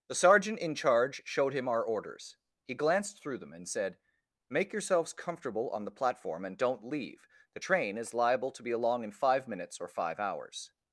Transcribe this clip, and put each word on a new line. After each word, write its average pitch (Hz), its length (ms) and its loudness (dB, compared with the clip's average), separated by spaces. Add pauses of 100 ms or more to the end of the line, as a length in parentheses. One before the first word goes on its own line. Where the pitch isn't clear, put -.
The 131 80 -8
Sergeant 202 440 6
in 160 160 -2
charge 131 500 2
showed 139 280 0
him 131 140 -2
our 117 160 0
orders; 104 520 -6 (280)
he 127 100 -10
glanced 170 460 0
through 135 180 -6
them 76 160 -14
and 87 160 -12
said, 95 300 -4 (500)
"Make 180 240 0
yourselves 185 400 0
comfortable 123 560 -6
on 104 160 -4
the 101 100 -10
platform 95 480 -2
and 95 140 -8
don't 123 260 0
leave, 123 440 -8 (260)
the - 60 -12
train 123 400 0
is 113 180 -6
liable 123 380 2
to - 100 -18
be 120 80 -4
along 117 320 2
in 104 80 -8
five 131 380 2
minutes 90 320 -8
or 87 80 -8
five 85 320 -4
hours." 87 500 -6 (220)